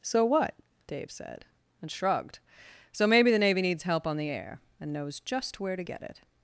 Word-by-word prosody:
"So 230 -1 +2
what?" 300 +7 +2 0.3
Dave - - -10
said, - - -14 0.3
and - - -12
shrugged. - - -2 0.5
"So 210 - +2
maybe 235 +3 +7
the 225 - +5
Navy 200 -2 +4
needs 180 -3 -1
help 165 -2 -1
on 155 -1 -2
the 150 -1 -4
air, 145 - -9 0.2
and 150 - -9
knows 145 -1 -7
just 260 -3 -5
where 190 -1 -4
to 180 - -7
get 175 - -10
it." - - -15
185 Hz, 205 wpm, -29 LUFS, 155-230 Hz, 0.5 s, maybe